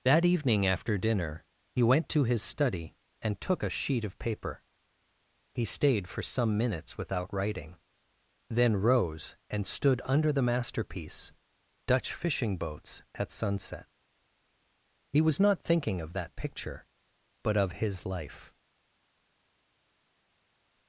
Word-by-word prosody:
That 150 +7 +6
evening 135 - +3
after 95 +3 +1
dinner 90 -7 -1 0.3
he 125 - +3
went 130 +8 +4
to 150 -2 +4
his 120 -3 +2
study 110 - +1 0.3
and 105 -3 -2
took 185 - -1
a - - -1
sheet 120 -6 0
of 95 - -8
paper. 115 -2 -5 0.9
He 120 - -1
stayed 110 -6 +3
for - - -5
some 110 -5 +2
minutes 110 -9 -2
without 90 +1 -4
writing, 95 -4 -3 0.7
then 115 -2 +3
rose 95 -8 +1
and 105 -2 -2
stood 130 +1 +4
under 150 +3 +3
the 140 -2 +1
masterpiece 120 -9 -2 0.5
"Dutch 130 0 +2
Fishing 120 - -1
Boats 80 -3 -6
at - - -3
Sunset." 100 -3 -1 1.2
He 145 - +5
was 160 -2 +4
not 200 -1 +4
thinking 140 - +1
of 80 +1 -8
that - - -6
picture, - - -6 0.6
but 105 -1 +1
of 95 -3 +2
his 100 -4 -3
life. 90 -6 -7
110 Hz, 130 wpm, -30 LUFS, 95-130 Hz, 1.2 s, That